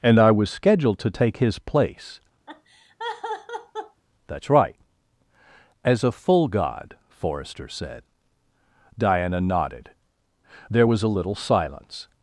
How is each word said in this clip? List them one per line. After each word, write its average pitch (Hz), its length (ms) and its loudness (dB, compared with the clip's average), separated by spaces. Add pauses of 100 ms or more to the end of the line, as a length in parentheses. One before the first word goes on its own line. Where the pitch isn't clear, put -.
"And 113 160 6
I 110 120 8
was 104 180 2
scheduled 151 500 2
to 110 120 -2
take 117 260 0
his 117 240 0
place." - 640 -4 (2000)
"That's - 220 -12
right." 127 260 2 (1080)
"As 123 200 2
a 123 80 2
full 180 360 2
God," 85 500 -6 (100)
Forrester - 640 -8
said. 62 340 -14 (920)
Diana 90 420 2
nodded. 90 520 -2 (760)
There 117 180 4
was 113 180 2
a 110 100 0
little 95 220 -4
silence. - 720 -4 (160)